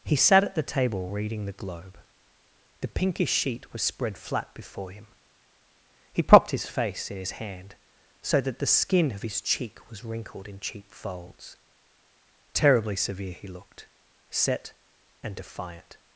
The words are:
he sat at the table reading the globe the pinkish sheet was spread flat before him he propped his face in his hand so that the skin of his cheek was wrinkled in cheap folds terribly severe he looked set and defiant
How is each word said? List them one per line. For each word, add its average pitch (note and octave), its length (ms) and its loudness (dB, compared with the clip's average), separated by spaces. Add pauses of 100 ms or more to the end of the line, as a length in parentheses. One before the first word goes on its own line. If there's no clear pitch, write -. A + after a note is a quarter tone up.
he - 120 2
sat G3 280 6
at G3+ 120 -4
the D#3 80 2
table G#2+ 480 0
reading G#2+ 360 -2
the G2 60 -4
globe F#2 460 -8 (800)
the - 80 -4
pinkish F#3 440 0
sheet - 400 -4
was - 100 -6
spread A2 340 -2
flat - 380 -6
before G2 360 -10
him G#2 180 -16 (1040)
he E3 100 2
propped - 300 10
his B2 140 -2
face - 440 -4
in G2 80 -6
his F#2 140 -6
hand G2 440 -10 (460)
so - 180 2
that B2+ 180 -2
the C#3+ 80 -2
skin E3 460 4
of G2+ 100 -6
his A2 180 -4
cheek - 500 -6
was G#2 140 -12
wrinkled A2+ 440 -8
in G2 120 -12
cheap - 320 -10
folds - 680 -10 (960)
terribly A2+ 420 4
severe F#2+ 380 -4
he - 140 -12
looked - 400 -14 (420)
set - 440 -2 (480)
and G2+ 140 -6
defiant F2 640 -10 (180)